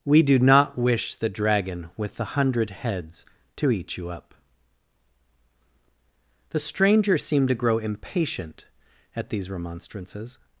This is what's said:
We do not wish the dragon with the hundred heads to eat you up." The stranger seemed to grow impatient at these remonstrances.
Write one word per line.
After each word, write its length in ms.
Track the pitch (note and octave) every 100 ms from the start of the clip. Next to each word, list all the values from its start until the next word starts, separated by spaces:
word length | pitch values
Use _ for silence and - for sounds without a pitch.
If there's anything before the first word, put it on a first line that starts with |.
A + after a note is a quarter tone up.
We 200 | - D3+
do 160 | C#3 C3+
not 380 | C3 C3+ C#3+ -
wish 380 | B2 A#2 -
the 140 | - A2
dragon 600 | F#2+ G#2+ G#2 F#2 F2 E2
with 200 | - G#2+
the 100 | -
hundred 460 | A#2 - C3+ A#2+ A2
heads 540 | F#2+ A#2+ F#2 D#2+ - - _ _ -
to 140 | C#3+
eat 260 | G#2 F2 -
you 120 | F2
up." 240 | E2+ _ _ _ _ _ _ _ _ _ _ _ _ _ _ _ _ _ _ _ _ _ _ _
The 100 | D#3
stranger 580 | - - G3 G#3+ G#3 F#3
seemed 300 | - D3 C3
to 60 |
grow 220 | A#2 A#2+ A2+
impatient 920 | G#2+ G#2 - F3+ D#3+ - D#2+ - - _ _ _ _
at 140 | - A2+
these 200 | G#2 F#2
remonstrances. 920 | F#2 E2+ F2 - G2+ F2+ G#2 A#2 - _ _